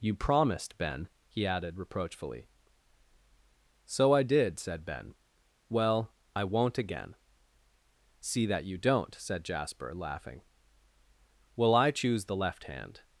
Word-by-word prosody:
You 110 -1 +1
promised, 145 +8 +2
Ben," - - -4 0.2
he 110 -2 -2
added 90 -2 -2
reproachfully. 90 -2 -7 1.4
"So 135 +1 +5
I 140 -1 +7
did," 140 +4 +4
said 80 -2 -6
Ben. - - -9 0.6
"Well, 110 -1 +2 0.2
I 100 - 0
won't 115 +5 +1
again." - - -5 1.0
"See 115 - 0
that 100 -3 -1
you 95 -1 -7
don't," 130 +5 +3
said - - -6
Jasper, - - -6
laughing. - - -9 1.1
"Well 115 -1 +6
I 125 +5 +7
choose 120 -7 0
the 100 - -3
left 95 -2 -2
hand. - - -12
110 Hz, 125 wpm, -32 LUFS, 95-125 Hz, 1.4 s, I